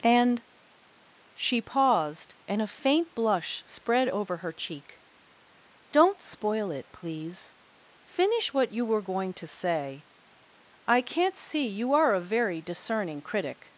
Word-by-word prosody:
And" 240 0 +5 0.9
She 245 -2 +1
paused, 230 - +2
and 205 +2 0
a 215 - -1
faint 295 +10 +1
blush 215 -7 0
spread 250 +2 +1
over 200 -5 -2
her 165 -1 -6
cheek. 155 -3 -9 0.9
"Don't 350 +6 +6
spoil 210 -3 -3
it, 135 -4 -8
please. 165 +1 -9 0.5
Finish 420 +3 +1
what 265 -3 +2
you 240 +3 -1
were 220 -2 +1
going 190 -1 -3
to 180 - -9
say. 150 -4 -4 0.8
I 240 +1 +6
can't 350 +9 0
see 305 -8 -2
you 230 +6 -2
are 300 -5 +6
a 190 - +1
very 185 -2 0
discerning 175 -1 -4
critic." - - -5
215 Hz, 135 wpm, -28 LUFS, 175-255 Hz, 0.9 s, Don't